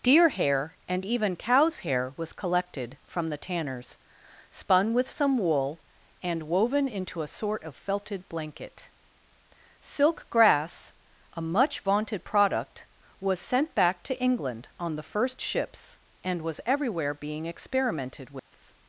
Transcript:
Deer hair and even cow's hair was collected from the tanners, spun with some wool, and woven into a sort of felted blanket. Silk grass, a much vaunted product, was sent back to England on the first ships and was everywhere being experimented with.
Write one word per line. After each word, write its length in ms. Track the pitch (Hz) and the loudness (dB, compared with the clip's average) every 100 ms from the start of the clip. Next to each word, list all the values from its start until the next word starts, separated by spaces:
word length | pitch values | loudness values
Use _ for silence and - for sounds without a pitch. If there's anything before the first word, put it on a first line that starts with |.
Deer 260 | 247 302 339 | 6 6 6
hair 480 | 196 147 135 156 - - | 4 2 2 -2 -10 -4
and 180 | 185 | -4
even 300 | 190 233 208 | 0 0 0
cow's 440 | 175 - 254 320 - | -2 2 4 4 0
hair 320 | 170 127 127 135 | -2 0 0 -6
was 160 | 165 | -8
collected 640 | - 185 175 - - 123 143 | -4 0 0 -2 -8 -8 -10
from 240 | _ 180 165 | _ -6 -4
the 80 | 151 | -6
tanners, 640 | - 175 147 127 - - _ - - - - | -6 -4 -4 -6 -10 -18 _ -20 -20 -20 -16
spun 460 | - - 185 214 | -16 4 4 6
with 120 | 233 254 | 2 0
some 300 | - 285 262 | 0 2 2
wool, 460 | 175 147 135 165 _ _ _ _ | 4 2 2 -4 _ _ _ _
and 200 | 180 165 | -4 -4
woven 440 | 156 180 233 285 269 | 0 2 4 2 0
into 340 | 202 185 170 | -2 -6 -4
a 60 | 151 | -6
sort 360 | - 208 214 | -4 -4 -4
of 120 | - | -6
felted 520 | - - 202 - 196 - | -8 -4 -4 -2 -8 -6
blanket. 640 | 165 151 - 120 - - _ _ _ _ _ _ _ - _ | -6 -6 -8 -12 -14 -20 _ _ _ _ _ _ _ -20 _
Silk 460 | - - 285 330 - | -12 2 2 2 -2
grass, 600 | 233 220 147 160 - - _ _ _ _ | 6 6 6 0 -12 -18 _ _ _ _
a 80 | - | -8
much 400 | 165 180 294 - | -2 2 2 0
vaunted 420 | 196 202 214 185 | 0 0 0 -8
product, 640 | - 208 202 117 135 - - _ - _ | -2 2 2 2 -4 -14 -20 _ -20 _
was 200 | 196 185 | -2 -2
sent 360 | - 254 311 | 0 0 0
back 260 | - 180 190 | 2 2 0
to 180 | - 262 | -8 0
England 500 | 254 247 139 113 - - | 0 0 -2 -6 -12 -6
on 160 | 175 | -4
the 80 | 151 | -4
first 360 | - 208 254 - | -4 -2 -2 -2
ships 600 | - 175 120 - - - _ _ | -4 -2 -2 -8 -18 -20 _ _
and 160 | 185 175 | -4 -2
was 220 | 160 151 | -2 -4
everywhere 480 | - 269 277 170 143 | -2 0 0 -2 -2
being 320 | 147 151 151 | -4 -6 -4
experimented 840 | 160 - - 262 262 160 131 - 135 | -6 -8 -4 -2 0 -2 -6 -10 -12
with. 420 | 139 _ - - _ | -12 _ -20 -20 _